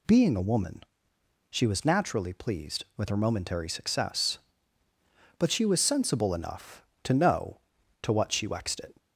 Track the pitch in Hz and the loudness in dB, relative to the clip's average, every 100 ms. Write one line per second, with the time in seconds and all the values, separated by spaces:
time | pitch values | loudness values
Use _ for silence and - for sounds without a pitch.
0 | - 233 226 101 95 117 85 - - _ | 6 6 6 2 2 0 -2 -10 -20 _
1 | _ _ _ _ _ - 120 95 156 190 | _ _ _ _ _ 0 0 2 2 2
2 | 185 113 90 92 - 87 73 - - - | 0 -4 -4 -6 -6 -6 -6 -10 -10 -6
3 | 104 101 110 110 90 87 82 - - - | -2 2 2 0 -2 -6 -4 -8 -4 -4
4 | 110 - - - _ _ _ _ _ _ | -4 -2 -4 -6 _ _ _ _ _ _
5 | _ _ - _ 165 - 214 175 - 285 | _ _ -20 _ -2 2 2 2 2 0
6 | 240 123 104 85 82 80 - - _ _ | 0 0 0 0 -4 -10 -16 -20 _ _
7 | - 131 170 85 - - _ _ _ _ | 0 4 4 2 -4 -14 _ _ _ _
8 | - 107 101 - 104 87 - - - - | 0 0 0 -2 -4 -8 -8 -10 -12 -20
9 | _ | _